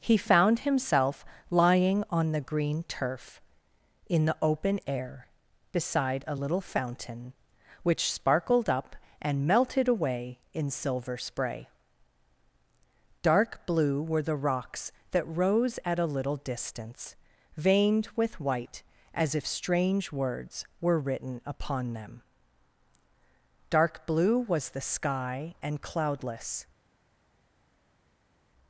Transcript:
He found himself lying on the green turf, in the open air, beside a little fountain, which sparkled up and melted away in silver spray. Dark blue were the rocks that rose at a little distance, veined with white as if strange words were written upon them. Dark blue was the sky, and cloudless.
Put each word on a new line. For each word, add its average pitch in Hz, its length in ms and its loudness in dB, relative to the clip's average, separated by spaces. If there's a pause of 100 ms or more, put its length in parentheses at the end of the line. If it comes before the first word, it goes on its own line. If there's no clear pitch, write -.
He 226 140 6
found 196 440 6
himself 151 600 0 (280)
lying 180 580 4
on 160 220 0
the 151 100 0
green 151 460 -2
turf, - 520 -8 (680)
in 160 180 4
the 156 160 0
open 160 460 0
air, 127 400 -6 (440)
beside 139 540 -2
a 151 100 -6
little 139 280 -2
fountain, 123 720 -6 (500)
which - 300 0
sparkled 196 560 2
up 135 260 -2 (280)
and 139 260 0
melted 247 400 2
away 127 520 -2 (120)
in 147 180 -4
silver 127 460 -4
spray. 120 540 -6 (1500)
Dark 175 440 4
blue 151 360 2
were 160 200 0
the 151 140 -2
rocks 135 560 -2 (200)
that 175 140 2
rose 196 600 2
at 175 120 0
a 170 80 2
little 139 300 -2
distance, - 800 -10 (400)
veined 202 600 4
with 226 220 -2
white 127 460 -4 (300)
as 151 200 0
if 151 120 -2
strange 185 680 0
words 127 540 -4 (160)
were 170 180 2
written 131 460 -2
upon 127 480 -2
them. 113 260 -10 (1500)
Dark 165 360 2
blue 180 340 2
was 196 300 -2
the 131 120 -10
sky, 135 800 -6
and 147 180 -4
cloudless. 139 840 -6 (2000)